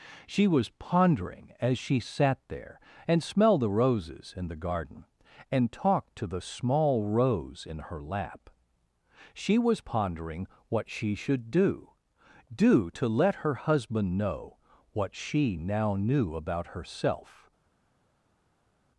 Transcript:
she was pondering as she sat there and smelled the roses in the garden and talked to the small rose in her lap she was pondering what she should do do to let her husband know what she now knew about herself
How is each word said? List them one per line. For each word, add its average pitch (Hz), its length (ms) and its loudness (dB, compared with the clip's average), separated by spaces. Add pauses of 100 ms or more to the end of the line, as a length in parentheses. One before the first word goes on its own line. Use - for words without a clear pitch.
(260)
she 202 200 4
was 147 220 4
pondering 170 880 0
as 123 180 2
she 135 220 0
sat 135 480 0
there - 320 -12 (280)
and 165 160 4
smelled 202 380 4
the 113 80 2
roses 101 640 0
in 90 120 -6
the 85 80 -8
garden 82 500 -6 (460)
and 123 200 2
talked - 440 -2
to 107 120 -6
the 90 140 -6
small 135 640 0
rose 104 640 0
in 80 120 -8
her 76 220 -10
lap 90 480 -8 (840)
she - 260 0
was 233 220 2
pondering 85 680 -4 (220)
what 110 200 -2
she 104 240 -4
should 117 380 -4
do 165 400 0 (640)
do 139 380 6
to - 160 -2
let 147 280 2
her 147 180 -2
husband 110 640 0
know 85 400 -4 (340)
what 98 220 -4
she 135 420 -2
now 101 400 0
knew 101 400 0
about 85 320 -4
herself - 800 -6 (1500)